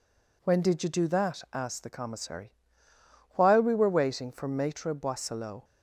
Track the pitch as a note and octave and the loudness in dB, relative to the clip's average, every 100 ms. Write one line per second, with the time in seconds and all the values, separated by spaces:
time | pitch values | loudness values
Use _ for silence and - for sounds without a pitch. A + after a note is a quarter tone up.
0 | _ _ _ _ - F3+ F3+ E3+ F3 F3 | _ _ _ _ 0 2 4 0 0 0
1 | E3 F3+ G3 - - - B2+ - A#2 - | 0 0 -2 -6 -10 -8 -8 -8 -12 -10
2 | A#2+ A2+ - E2+ G#2 _ _ _ _ _ | -8 -8 -10 -10 -12 _ _ _ _ _
3 | _ _ _ - F#3 A3 A#3 A3+ G#3 E3+ | _ _ _ 4 6 8 4 2 4 4
4 | C3+ - B2+ - C#3 C3+ D3 - E3 D3 | 2 -2 -10 -8 -6 -2 -4 -4 -8 -4
5 | C#3 B2 - A2+ A2 G#2 _ _ | -6 -6 -8 -8 -8 -12 _ _